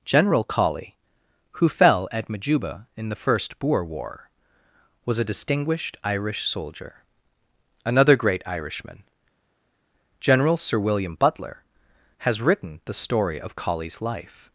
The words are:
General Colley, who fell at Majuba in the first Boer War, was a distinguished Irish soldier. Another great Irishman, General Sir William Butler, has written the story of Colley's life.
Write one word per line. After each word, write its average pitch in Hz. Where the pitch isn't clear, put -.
General 156
Colley, 85
who -
fell 107
at 113
Majuba 104
in 110
the 107
first -
Boer 131
War, 65
was 117
a 117
distinguished 143
Irish 104
soldier. -
Another 135
great 98
Irishman, 87
General 139
Sir -
William 98
Butler, -
has 113
written 117
the 110
story 95
of -
Colley's 82
life. 113